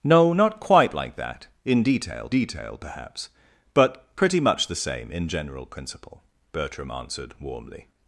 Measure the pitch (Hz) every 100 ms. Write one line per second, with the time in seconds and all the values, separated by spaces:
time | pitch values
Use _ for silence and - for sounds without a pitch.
0 | 143 165 170 170 214 214 - 185 127 73
1 | 62 - 60 60 - _ - 123 113 135
2 | - 58 - 131 117 - 55 55 - -
3 | 58 - - _ _ _ _ 139 131 -
4 | _ - 190 180 131 - - - - 62
5 | 58 85 85 82 71 65 - - 65 -
6 | - - _ _ _ 82 69 - 67 64
7 | 62 - 64 - 71 62 58 - _ _